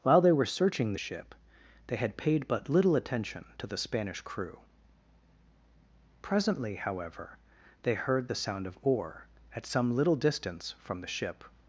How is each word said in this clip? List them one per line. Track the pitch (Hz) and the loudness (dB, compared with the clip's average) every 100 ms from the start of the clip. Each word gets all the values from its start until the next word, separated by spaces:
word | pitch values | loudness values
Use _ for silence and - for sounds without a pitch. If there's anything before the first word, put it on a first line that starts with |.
While | 131 165 | 8 8
they | 175 | 8
were | 156 | 6
searching | 127 - 190 - 113 | 2 2 0 2 -2
the | 92 | -2
ship, | - 87 - - _ - - - - | -6 -10 -12 -20 _ -20 -20 -20 -6
they | 110 | -2
had | 113 - | -2 -2
paid | 151 156 - | 0 0 0
but | 110 - | -4 2
little | 160 190 | 4 4
attention | 143 - 120 104 - - - | 4 2 -4 -4 -10 -16 -14
to | 101 | -8
the | 95 | -8
Spanish | - 117 101 90 | -4 -4 -4 -8
crew. | - - 87 - - _ _ _ _ _ _ _ _ _ _ _ _ - _ _ | -10 -8 -8 -10 -20 _ _ _ _ _ _ _ _ _ _ _ _ -20 _ _
Presently, | - 202 208 165 110 | 0 2 2 -2 -4
however, | 95 104 92 85 - 85 - _ - - _ | -4 -4 -4 -6 -10 -14 -16 _ -20 -20 _
they | 123 | -2
heard | 110 - 131 123 | -2 0 0 0
the | |
sound | 120 - 98 92 | -4 -4 -4 -6
of | 90 | -2
oar | 135 123 82 - - - - | 0 0 -2 -12 -20 -20 -14
at | - - | -14 -2
some | 127 123 | 0 2
little | 120 160 151 | 2 2 4
distance | 147 - 95 82 - - | 2 0 -6 -8 -14 -14
from | - 92 | -10 -8
the | 90 | -6
ship. | - - - - - | -6 -6 -8 -18 -20